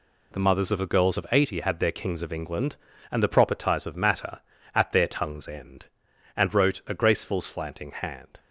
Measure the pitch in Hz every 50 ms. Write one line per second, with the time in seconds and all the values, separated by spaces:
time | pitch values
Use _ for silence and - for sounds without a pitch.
0 | _ _ _ _ _ _ - 98 98 95 92 92 98 - 104 87 95 87 - 92
1 | 90 92 90 - - - 120 139 147 - 98 82 - 95 90 80 92 85 - -
2 | - 95 87 78 85 80 82 80 82 80 85 87 123 147 - _ _ _ _ -
3 | - - - 117 107 101 - 135 117 - 101 - - 95 85 76 - 87 76 85
4 | 98 104 92 - - - - - _ _ _ _ _ - _ 113 - - - 95
5 | 87 - - - - 76 76 76 - - 76 73 65 65 67 67 - _ _ _
6 | _ _ _ _ _ - _ - 101 92 95 104 95 98 95 - _ - 101 -
7 | - 110 110 - - - 104 92 - - - 90 80 76 76 - 76 73 - -
8 | - 85 71 65 67 _ - - _ _